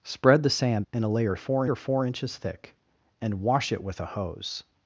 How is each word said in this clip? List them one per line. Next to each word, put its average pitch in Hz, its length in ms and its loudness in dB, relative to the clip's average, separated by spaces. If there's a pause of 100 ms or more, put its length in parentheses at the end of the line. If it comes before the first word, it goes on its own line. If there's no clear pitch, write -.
Spread 143 400 6
the 143 60 4
sand 113 420 0
in 113 100 -2
a 110 60 0
layer 107 280 2
four 131 320 -2
or 127 80 0
four 135 300 -2
inches 123 320 -6
thick, - 360 -10 (460)
and 104 220 -2
wash 127 300 0
it - 120 -4
with 95 160 -8
a 85 60 -6
hose. - 580 -8 (220)